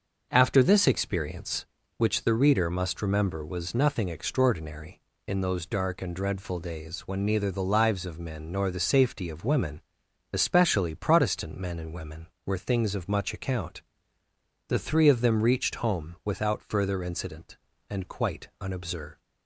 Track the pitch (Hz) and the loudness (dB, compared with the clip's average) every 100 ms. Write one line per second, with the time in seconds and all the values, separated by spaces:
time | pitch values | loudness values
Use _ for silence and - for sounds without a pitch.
0 | _ _ _ 127 127 135 131 202 - - | _ _ _ 4 6 6 6 4 4 0
1 | - 85 76 82 - - - _ _ _ | -2 -2 -2 -6 -8 -8 -10 _ _ _
2 | 113 - - 113 147 110 85 90 90 - | 0 2 0 4 4 4 2 0 -2 0
3 | 98 101 98 82 78 87 85 117 143 - | 0 2 2 -2 -6 -6 -2 0 2 2
4 | 95 80 - - 127 90 78 78 78 - | -2 -4 -4 2 2 2 -4 -8 -12 -16
5 | _ _ - 98 92 92 - 98 95 90 | _ _ -4 -2 0 -2 -2 -2 -2 -4
6 | 92 87 98 95 - 90 85 80 80 80 | -6 -2 -2 -2 -4 -4 -4 -8 -8 -10
7 | - 95 101 107 98 92 95 107 113 98 | -6 -2 2 2 0 -2 0 2 2 0
8 | 90 80 85 78 78 95 98 90 - 135 | -6 -6 -8 -8 -4 -2 -2 -2 2 4
9 | 127 - 87 78 113 147 80 76 _ _ | 4 0 -8 -4 0 0 0 -6 _ _
10 | _ _ _ 95 - 175 180 104 85 82 | _ _ _ -4 2 4 4 2 0 -4
11 | - 165 117 - 80 78 90 85 80 80 | 2 4 2 -2 -8 -6 -6 -4 -6 -8
12 | 76 78 82 _ - 92 - 120 110 98 | -8 -10 -14 _ -4 -4 0 0 2 -2
13 | 85 101 - 98 - 127 80 - _ _ | 0 -2 -2 -6 -2 -2 -4 -10 _ _
14 | _ _ _ _ _ _ _ 123 - 156 | _ _ _ _ _ _ _ -4 0 6
15 | 156 123 120 110 113 127 - - 120 90 | 6 6 4 4 2 2 -2 -2 -2 -2
16 | 78 87 - 95 107 107 _ 104 98 95 | -4 -8 -6 -2 -2 -2 _ 0 0 -2
17 | 90 87 90 80 - - _ _ _ 101 | -4 -4 -6 -10 -16 -20 _ _ _ -6
18 | 92 - 110 78 - _ 95 92 85 82 | -6 -2 -2 -4 -14 _ -6 -6 -6 -8
19 | 76 - _ _ | -10 -16 _ _